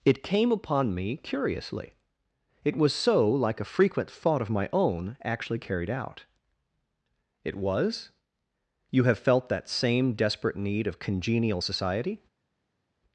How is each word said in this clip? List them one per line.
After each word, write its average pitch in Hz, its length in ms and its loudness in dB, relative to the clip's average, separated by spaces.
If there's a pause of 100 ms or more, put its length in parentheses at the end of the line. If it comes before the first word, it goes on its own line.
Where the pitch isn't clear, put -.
"It 135 200 4
came 220 280 2
upon 139 440 0
me 98 220 -4
curiously. - 760 -6 (680)
It 147 120 0
was 151 180 2
so 151 360 4
like 117 300 0
a - 120 -8
frequent 190 380 2
thought 151 320 0
of 104 80 -4
my 101 220 0
own 110 520 -2
actually 117 340 -4
carried 87 320 -4
out." 123 340 -8 (1200)
"It - 120 -6
was? 101 540 -2 (800)
You 131 140 4
have 120 140 4
felt 127 320 2
that 95 180 -2
same 123 460 0
desperate 107 420 -2
need 101 320 -2
of 90 120 -6
congenial 107 600 0
society?" 101 640 -4 (920)